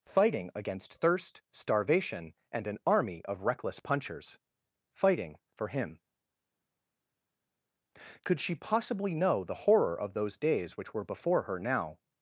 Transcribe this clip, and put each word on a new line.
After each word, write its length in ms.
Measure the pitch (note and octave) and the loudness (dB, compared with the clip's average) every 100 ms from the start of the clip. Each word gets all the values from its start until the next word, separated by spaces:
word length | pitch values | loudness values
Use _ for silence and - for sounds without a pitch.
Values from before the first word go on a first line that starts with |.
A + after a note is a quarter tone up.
| - | 2
Fighting 420 | F#3+ A3 C3+ F2+ | 4 4 2 -4
against 400 | - G2+ G2 - | -6 -4 -6 -8
thirst, 480 | - E3 F3 - - _ | 0 2 2 -4 -16 _
starvation, 800 | - - G#2+ G#2 E3+ - F#2+ D#2+ _ _ | -10 2 2 4 2 2 -8 -10 _ _
and 140 | A#2+ | -6
an 140 | G#2+ G#2 - | -4 -2 2
army 360 | G#3 A#2 E2 | 2 2 -6
of 180 | - G2 | -8 -2
reckless 360 | G2+ B2+ G2+ - | -2 -2 -6 -6
punchers. 600 | - C#3+ - D#2 - - _ _ _ _ _ | -2 -2 -2 -10 -12 -16 _ _ _ _ _
Fighting 460 | - F#3+ D#3 E2 - _ | 2 4 4 -2 -12 _
for 140 | - G#2 | -8 -4
him. 320 | C3+ F2+ D#2+ _ _ _ _ _ _ _ _ _ _ _ _ _ _ _ _ _ _ _ - - - | -2 -4 -8 _ _ _ _ _ _ _ _ _ _ _ _ _ _ _ _ _ _ _ -20 -20 -12
Could 160 | - E3+ | -2 0
she 160 | - | 0
possibly 600 | E3 - A3+ - G3+ G3+ | -4 0 -2 0 -4 -2
know 280 | D#3 F3+ A2+ | 2 2 2
the 220 | F2 F2+ | 0 0
horror 340 | - G#3+ G#2 E2+ | 6 6 6 0
of 140 | G#2 | -2
those 240 | G#2 G#2+ - | -2 -2 0
days 400 | D3+ B2 F2 - | 0 0 -2 -8
which 160 | F#2+ | -6
were 120 | A2 | -6
before 400 | G2 G2 E3+ F3 | -6 -4 0 0
her 140 | - F#2 | 0 -4
now? 420 | F#2 - D#2+ E2 _ _ | 0 -2 -2 -10 _ _